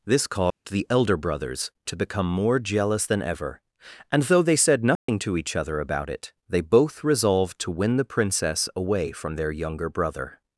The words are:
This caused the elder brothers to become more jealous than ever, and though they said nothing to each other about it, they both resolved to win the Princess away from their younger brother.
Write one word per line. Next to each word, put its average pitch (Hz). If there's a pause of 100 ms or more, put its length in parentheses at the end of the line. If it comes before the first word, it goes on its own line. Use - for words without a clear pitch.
This 131
caused -
the 98
elder 120
brothers 71 (160)
to -
become 95
more 98
jealous 104
than 104
ever, 78 (520)
and 143
though 180
they 160
said 139
nothing 120
to 95
each 80
other 78
about 71
it, - (180)
they 90
both 113
resolved 107
to -
win 101
the 131
Princess 92
away 92
from 80
their 78
younger 80
brother. 76 (180)